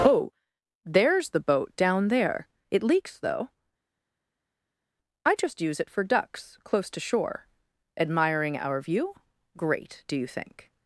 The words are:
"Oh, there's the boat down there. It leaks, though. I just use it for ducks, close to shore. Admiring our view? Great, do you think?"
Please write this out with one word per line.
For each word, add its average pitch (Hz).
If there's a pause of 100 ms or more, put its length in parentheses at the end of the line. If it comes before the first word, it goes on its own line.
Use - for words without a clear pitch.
"Oh, 233 (500)
there's 247
the 160
boat 143
down 185
there. 226 (240)
It 196
leaks, 302
though. - (1700)
I 427
just -
use 156
it -
for 202
ducks, -
close -
to 160
shore. - (500)
Admiring 156
our 139
view? 220 (420)
Great, -
do 147
you 127
think?" - (140)